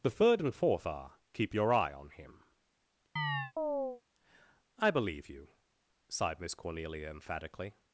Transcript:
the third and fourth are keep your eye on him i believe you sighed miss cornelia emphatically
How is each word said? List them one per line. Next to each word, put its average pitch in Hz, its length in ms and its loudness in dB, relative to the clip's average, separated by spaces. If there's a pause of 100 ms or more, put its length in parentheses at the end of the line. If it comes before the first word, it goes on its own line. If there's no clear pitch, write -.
the 123 60 4
third 220 320 6
and 143 140 0
fourth 110 340 2
are 71 320 -8 (140)
keep 107 240 0
your 107 180 4
eye 90 180 4
on 69 200 -14
him - 320 -20 (2250)
i 214 100 4
believe 101 400 -2
you 71 200 -16 (600)
sighed 82 320 -4
miss 82 140 -8
cornelia 80 560 -8
emphatically 80 640 -10 (180)